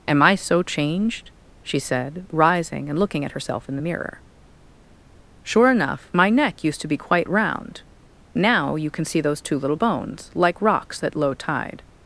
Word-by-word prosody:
'Am 145 -1 +4
I 185 - +8
so 175 -2 +1
changed?' 175 +9 -2 0.3
she 140 - -2
said, 135 +7 -4
rising 160 -2 +2
and 145 - -3
looking 180 -6 0
at - - -7
herself - - -7
in 135 - -5
the 140 - -5
mirror. 170 +3 -6 1.2
'Sure 240 +4 +5
enough, 240 -6 0
my 180 +2 +6
neck 270 - +2
used 155 -2 -2
to 150 - -7
be 145 -2 -1
quite 175 -2 +1
round, 215 +4 -1 0.5
now - - +3
you 155 -1 -4
can 165 - -4
see 165 0 -1
those 150 0 -1
two 150 -4 -2
little 140 +3 -1
bones, 225 +9 -2
like 175 +1 +2
rocks 215 -1 +1
at - - -3
low 145 -3 0
tide. - - -6
160 Hz, 180 wpm, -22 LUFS, 150-190 Hz, 1.2 s, I